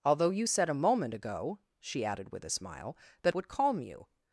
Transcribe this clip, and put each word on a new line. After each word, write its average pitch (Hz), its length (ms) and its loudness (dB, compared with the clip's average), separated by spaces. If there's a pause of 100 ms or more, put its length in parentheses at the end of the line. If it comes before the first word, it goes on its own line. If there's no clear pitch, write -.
Although 151 280 6
you 214 160 0
said 175 240 2
a 147 40 0
moment 156 400 2
ago," 110 460 -6 (180)
she - 280 -4
added 101 260 -4
with 87 140 -10
a - 40 -10
smile, - 460 -8 (260)
"that 175 120 2
would 185 140 -6
calm 277 340 0
you. 95 240 -14 (280)